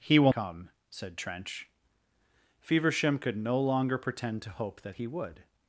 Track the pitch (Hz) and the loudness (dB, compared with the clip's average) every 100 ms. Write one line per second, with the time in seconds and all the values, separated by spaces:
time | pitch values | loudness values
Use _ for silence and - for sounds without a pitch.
0 | - 151 135 123 98 85 87 _ _ - | 8 8 8 4 -4 -8 -14 _ _ -12
1 | 98 85 - 90 92 - - _ _ _ | -12 -10 -8 -8 -8 -12 -14 _ _ _
2 | _ _ _ _ _ _ - 160 160 - | _ _ _ _ _ _ 0 2 2 2
3 | 156 139 131 104 110 127 135 131 131 127 | 0 0 -2 -4 -2 0 2 2 0 -2
4 | - 123 120 110 110 95 104 - 104 95 | -4 -6 -6 -6 -8 -8 -8 -8 -14 -8
5 | 117 160 87 82 - _ | -8 -6 -10 -12 -20 _